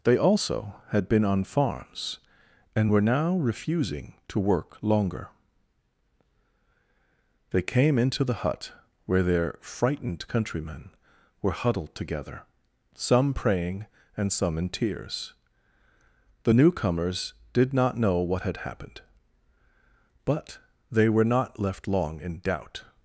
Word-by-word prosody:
They 120 +1 +6
also 180 - +1
had 100 -3 +1
been 110 0 +5
on 100 -2 +2
farms, 140 +6 -2 0.6
and 110 -1 +3
were 105 -1 +5
now 145 - +3
refusing 135 - -2
to - - -1
work 95 -5 0
longer. 105 -4 0 2.2
They 90 - +2
came 130 - +3
into 130 +4 +2
the 125 -5 -3
hut, - - -3 0.3
where 95 0 +3
their 85 -1 +1
frightened 120 - -3
countrymen 80 -9 -4 0.5
were - - -1
huddled 100 -10 -1
together, - - -7 0.5
some 130 +3 +3
praying 95 -3 -1 0.3
and 100 -2 -1
some 90 -5 0
in 90 +2 -1
tears. - - -4 1.1
The 115 - +6
newcomers 95 - +3 0.2
did 130 +2 +4
not 130 -3 +2
know 95 -6 +3
what 90 +1 -1
had - - -4
happened. - - -11 1.2
But - - -2 0.3
they 110 0 +5
were 110 0 +5
not 120 +1 +1
left 100 -1 -4
long 80 -6 -1
in 85 +1 -8
doubt. - - -5
105 Hz, 120 wpm, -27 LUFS, 90-125 Hz, 2.2 s, They